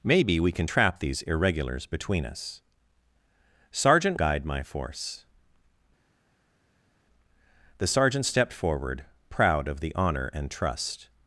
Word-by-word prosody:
Maybe 155 - +5
we 90 +1 +3
can 90 -1 -2
trap 80 - +3
these 65 - -3
irregulars 80 -7 -1
between - - -3
us. - - -10 1.1
Sergeant 175 +7 +5
Guide 75 - 0
my 70 -3 -4
force." - - -8 2.5
The - - -2
sergeant 135 0 +3
stepped 125 +1 +2
forward, 70 -6 -4 0.2
proud 75 -2 +3
of 75 -1 -6
the 80 - -5
honor 75 -8 -1
and 70 -2 -7
trust. - - -4
80 Hz, 115 wpm, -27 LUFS, -, 2.5 s, Maybe